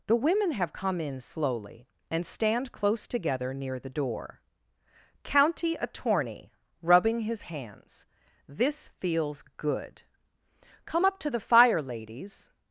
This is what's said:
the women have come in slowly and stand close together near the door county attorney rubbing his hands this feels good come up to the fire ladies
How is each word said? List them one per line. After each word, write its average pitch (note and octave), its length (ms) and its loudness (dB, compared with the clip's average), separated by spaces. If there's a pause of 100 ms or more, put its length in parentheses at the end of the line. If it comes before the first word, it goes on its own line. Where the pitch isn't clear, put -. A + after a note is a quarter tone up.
the A3 80 6
women F4 360 2
have G3 240 -2
come F#3 280 -2
in C3+ 200 -4
slowly A#2 640 -4 (220)
and E3 160 -2
stand A3+ 480 0
close G#3+ 340 0
together C3+ 460 -2
near C3+ 280 -4
the C3+ 80 -10
door B2 520 -4 (840)
county E4 500 2
attorney D#3 800 -2 (280)
rubbing F3+ 400 6
his A3 220 -4
hands - 640 -10 (400)
this G3 400 -2
feels D#3+ 560 -2
good - 600 -4 (840)
come E4+ 200 0
up G4 140 2
to D4+ 140 -4
the A3+ 80 -2
fire A3+ 420 6
ladies B2 720 -8 (200)